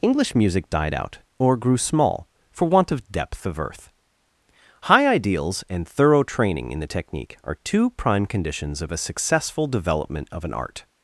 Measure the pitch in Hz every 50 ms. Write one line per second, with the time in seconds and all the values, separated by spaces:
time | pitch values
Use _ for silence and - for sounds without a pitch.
0 | - 226 269 294 262 - - 127 107 95 85 95 85 _ - 78 76 76 71 65
1 | - - - - _ _ _ _ 131 127 131 120 120 123 127 117 - - - 156
2 | 147 101 50 - - _ _ _ _ _ _ - 180 165 175 190 180 - 170 127
3 | - _ 98 82 - - - - - 98 78 78 76 - - - - - _ _
4 | _ _ _ _ _ _ _ _ _ _ _ _ _ _ _ _ - - 190 254
5 | 285 277 247 151 98 101 92 78 71 85 95 - - _ 92 87 82 - - -
6 | 139 147 151 143 135 - - - 117 101 87 69 60 60 62 78 78 - - 90
7 | - _ - 76 53 _ - _ - - 73 _ _ - - 208 233 247 _ -
8 | - 120 104 101 101 - - 101 82 78 73 - - 73 73 73 85 78 85 85
9 | - - - - - - 160 160 - - - - 156 143 131 107 80 85 78 78
10 | - - - 76 69 _ - 87 80 78 55 58 62 - _ - - _ _ _